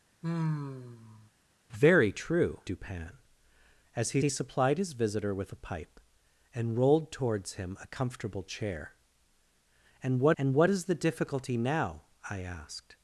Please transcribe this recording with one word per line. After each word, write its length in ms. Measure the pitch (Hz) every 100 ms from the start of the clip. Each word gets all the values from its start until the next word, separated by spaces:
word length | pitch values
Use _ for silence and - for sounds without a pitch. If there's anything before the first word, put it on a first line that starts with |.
| _ _ 165 170 160 151 139 131 123 117 113 110 107 _ _ _ _
"Very 400 | 107 147 180 107
true," 500 | - - 170 101 -
Dupin, 480 | - 90 - 90 80 - _ _ _ _ _ _ _
as 160 | - 117
he 100 | 139
he 100 | 143
supplied 500 | - 123 - 131 151
his 140 | 190
visitor 420 | 123 110 104 101
with 200 | 95 95
a 80 | -
pipe, 380 | - 87 - - _ _ _ _ _
and 240 | 117 117 113
rolled 340 | 131 160 156
towards 420 | - 123 107 92
him 240 | - 90 98
a 80 |
comfortable 580 | - - 127 - 107 101
chair. 520 | - - 107 80 76 _ _ _ _ _ _ _ _ _ _ _
"And 180 | 135 127
what 180 | 143 165
and 180 | 139
what 180 | 135 180
is 160 | 196 170
the 100 | 180
difficulty 600 | 160 - 160 135 127 117
now?" 500 | 120 160 107 80 _ _ -
I 120 | 98
asked. 540 | 90 85 73 - _ -